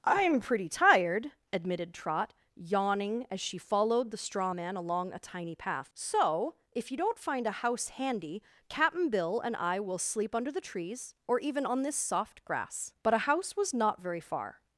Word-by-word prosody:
"I'm 400 - +5
pretty 225 -5 0
tired," 220 - +6 0.2
admitted 175 -2 -3
Trot, 160 -2 -2 0.2
yawning 200 +5 0
as 190 - -5
she 180 0 -4
followed 225 +5 +2
the 220 - -8
straw 190 -2 -2
man 175 +2 -5
along 180 +1 -2
a - - -10
tiny 170 -3 -9
path, - - -4
"so, 395 -6 +1 0.2
if 240 +1 -5
you 265 - -5
don't 440 +7 0
find 280 - -2
a 215 -2 -2
house 240 -1 0
handy, 215 - -4 0.3
Cap'n 325 +3 +3
Bill 200 - +1
and 240 -1 -3
I 175 +3 0
will 185 -3 -4
sleep 215 +5 0
under 250 +6 -1
the 375 - -4
trees, 200 +6 -8
or 245 +1 +3
even 290 -1 -1
on 255 +1 +1
this 290 +1 -1
soft - - -1
grass." - - -4
But 225 -1 +4
a 225 +5 +4
house 330 +8 +2
was 405 -6 +1
not 215 -6 +2
very 175 -2 -5
far - - -7
220 Hz, 185 wpm, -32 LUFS, 185-275 Hz, 0.3 s, tired